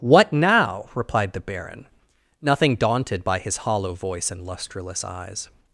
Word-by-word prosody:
'"What 155 - +8
now!" 195 +10 +4
replied 110 -5 -1
the - - -6
baron, - - -11 0.5
nothing 140 -1 +4
daunted 110 -4 0
by 95 0 0
his 95 +2 -3
hollow 100 -4 -2
voice 90 -1 -4
and 90 - -12
lustreless 90 +1 -7
eyes. 90 0 -9
100 Hz, 145 wpm, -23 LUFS, 90-130 Hz, 0.5 s, What